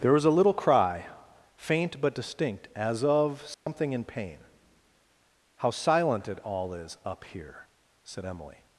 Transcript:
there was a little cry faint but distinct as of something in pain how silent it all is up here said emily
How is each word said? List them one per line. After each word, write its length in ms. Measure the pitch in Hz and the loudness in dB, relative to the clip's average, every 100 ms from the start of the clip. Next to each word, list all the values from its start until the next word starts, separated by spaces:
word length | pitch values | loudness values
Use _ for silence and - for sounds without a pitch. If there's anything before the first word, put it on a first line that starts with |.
there 120 | 123 | 6
was 120 | 147 | 6
a 60 | 156 | 6
little 240 | 160 202 | 6 4
cry 500 | 196 - 127 92 90 - - - - _ | 4 4 6 4 0 -12 -18 -20 -20 _
faint 460 | _ - 160 175 139 | _ -2 0 0 0
but 140 | 143 | -2
distinct 560 | 131 - - 151 98 - | -2 -10 -4 -4 -4 -12
as 300 | 104 110 113 | -4 -4 0
of 400 | 143 147 151 135 - | 2 2 2 -2 -14
something 460 | - - - 151 | -12 -12 -6 -4
in 140 | 127 113 | -4 -6
pain 320 | - 95 78 - _ _ _ _ _ _ _ _ _ _ _ | -10 -10 -14 -20 _ _ _ _ _ _ _ _ _ _ _
how 140 | 123 | -2
silent 540 | - - 160 170 110 107 | 0 0 2 2 -2 -4
it 140 | 95 | -10
all 320 | 110 98 92 | -8 -6 -6
is 240 | 87 82 - | -8 -12 -12
up 220 | 98 95 - | -10 -10 -12
here 340 | 95 76 - - _ _ _ - | -16 -16 -20 -20 _ _ _ -16
said 180 | - | -12
emily 400 | 92 90 73 - _ | -12 -12 -14 -20 _